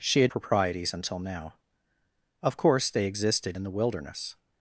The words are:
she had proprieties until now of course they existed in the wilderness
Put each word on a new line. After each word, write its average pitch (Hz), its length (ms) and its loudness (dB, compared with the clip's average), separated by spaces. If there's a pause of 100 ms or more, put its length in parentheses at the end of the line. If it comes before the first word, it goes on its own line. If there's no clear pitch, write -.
she - 180 4
had 127 100 6
proprieties 90 640 0
until 90 240 -6
now 90 380 -8 (840)
of 147 160 0
course 135 320 4
they 104 160 0
existed 101 540 -2
in 92 100 -6
the 98 80 -6
wilderness 101 640 -4 (260)